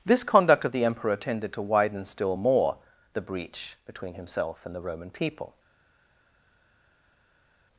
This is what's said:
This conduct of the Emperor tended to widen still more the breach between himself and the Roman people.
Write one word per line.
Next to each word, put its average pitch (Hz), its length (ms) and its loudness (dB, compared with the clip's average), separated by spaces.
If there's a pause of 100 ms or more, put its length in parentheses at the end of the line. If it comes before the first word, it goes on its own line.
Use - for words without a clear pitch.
This 247 200 4
conduct 170 420 6
of 127 60 0
the 123 120 0
Emperor 113 320 0
tended 107 380 -6
to 110 100 -8
widen 104 440 0
still 95 320 -4
more 101 420 2 (360)
the 104 80 -4
breach - 540 -10 (100)
between 90 280 -12
himself 87 500 -6
and 87 100 -12
the 87 80 -10
Roman 87 280 -10
people. - 440 -8 (2250)